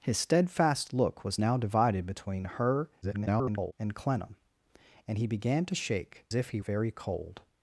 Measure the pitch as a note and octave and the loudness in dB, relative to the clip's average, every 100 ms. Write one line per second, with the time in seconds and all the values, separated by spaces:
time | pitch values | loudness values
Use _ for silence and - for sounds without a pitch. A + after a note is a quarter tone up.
0 | - A2 - E3 F3+ - D#3+ C3+ - B2+ | -2 -2 4 4 4 4 2 2 -2 2
1 | A#2+ - - G2+ A2 B2+ A2 A2 A#2+ F#2+ | 2 0 -4 0 2 2 2 4 4 2
2 | F2+ F#2+ - F#2+ F#2+ - A#2+ C3+ D#3 _ | -2 -6 -6 -6 -6 0 0 0 -4 _
3 | G2 G#2 G#2 A2 B2+ G#2 F2+ - G#2+ G#2 | -4 -2 0 2 0 -2 -4 -4 -6 -4
4 | - B2 F2+ - _ _ _ _ - - | -2 -2 -4 -14 _ _ _ _ -20 -18
5 | - G#2+ A2+ G#2+ A#2+ D3 F3+ F#3 - G2+ | -6 -2 -2 0 0 0 0 -4 -2 -2
6 | E2+ - _ A#2+ B2+ A2 G2 G#2 A2+ - | -4 -18 _ -4 -2 -4 -2 -2 -2 -4
7 | - F2 E2+ G2 _ _ | -6 -6 -6 -14 _ _